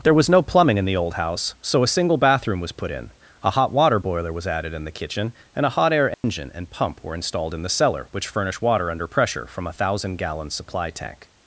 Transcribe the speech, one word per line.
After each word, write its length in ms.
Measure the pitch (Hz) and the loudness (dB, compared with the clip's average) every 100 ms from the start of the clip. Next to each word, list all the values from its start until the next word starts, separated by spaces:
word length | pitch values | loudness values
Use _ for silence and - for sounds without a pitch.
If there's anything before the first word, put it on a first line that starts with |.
There 120 | 156 | 6
was 160 | 156 160 | 6 8
no 100 | 180 | 6
plumbing 380 | - 180 160 101 | 6 4 6 4
in 60 | |
the 100 | 95 | 2
old 180 | 92 85 | 0 -2
house, 400 | 85 82 87 - - | -2 -4 -4 -6 -8
so 220 | - 143 | 0 2
a 40 | 123 | 2
single 300 | - 175 156 | 2 2 4
bathroom 420 | 135 135 - 90 | 4 4 0 -4
was 120 | 87 | -4
put 180 | - 87 | -8 -8
in, 220 | 67 58 - - _ | -8 -12 -20 -20 _
a 80 | 98 | -2
hot 200 | 127 131 | 2 2
water 280 | 127 156 107 | 4 4 4
boiler 340 | 95 85 85 | 0 -2 -4
was 160 | 85 87 | -6 -4
added 260 | 80 80 | -4 -4
in 120 | 80 | -8
the 80 | 78 | -10
kitchen, 400 | - 80 - 110 - - | -8 -8 -4 -6 -8 -12
and 120 | - | -4
a 100 | 139 | -2
hot 160 | 165 165 | 2 2
air 180 | 156 139 | 2 0
engine 420 | - 117 85 71 | 0 -4 -4 -10
and 140 | 82 90 | -12 -12
pump 340 | - 98 - | -4 -4 -4
were 120 | 85 | -10
installed 380 | 82 - 92 80 | -8 -4 -4 -4
in 100 | 82 | -6
the 120 | 90 | -6
cellar 320 | - 147 76 64 | 0 0 0 -6
which 160 | 98 - | -8 -4
furnish 340 | 107 95 - | -4 -4 -2
water 280 | 117 110 85 | 0 2 0
under 180 | 82 82 | -4 -2
pressure 380 | - 117 65 | 0 0 -2
from 220 | 58 - 85 | -10 -8 -8
a 60 | |
thousand 460 | - 98 101 98 87 | -2 -2 -2 -4 -4
gallon 340 | 87 78 76 | -6 -6 -8
supply 400 | - - 95 85 | -10 -8 -6 -6
tank. 380 | - 67 - - _ | -8 -12 -14 -20 _